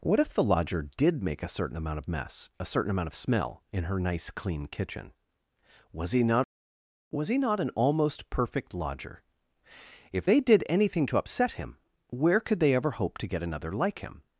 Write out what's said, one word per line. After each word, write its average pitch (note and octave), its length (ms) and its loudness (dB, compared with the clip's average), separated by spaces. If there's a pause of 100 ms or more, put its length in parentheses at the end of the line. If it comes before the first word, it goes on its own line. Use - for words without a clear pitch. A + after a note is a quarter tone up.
What G3+ 160 2
if D4+ 140 0
the F#3+ 100 2
lodger E2+ 540 2
did D#3 240 2
make E2+ 220 -2
a - 120 -8
certain D2 220 -4
amount D#2 220 -2
of - 80 -8
mess, - 420 -6 (100)
a - 60 -4
certain - 240 0
amount F#2+ 160 0
of D#2 80 -8
smell, G#2+ 480 -2 (100)
in F#2 120 -2
her F#2+ 160 -2
nice F2+ 320 -2
clean D#2 340 -4
kitchen? - 460 -8 (800)
Was E2+ 180 -4
he A#2+ 120 4
not, A#2 200 2 (680)
was D3+ 160 -4
he A#3 100 0
not A#3 220 0
an C3+ 160 -2
almost D3+ 560 0
perfect - 420 -4
lodger? D#2 480 -8 (880)
If F#2 160 -2
they F3+ 200 6
did A3 260 6
anything F3+ 380 2
to A#2+ 120 0
upset - 340 0
him, - 260 -10 (300)
where E3 320 4
could G#3 200 -2
they C#3+ 140 6
ever C#3 160 2
hope G2 280 -2
to - 80 -4
get F2 160 -2
another E2 300 -4
like D#3 280 -2
him? - 220 -12 (180)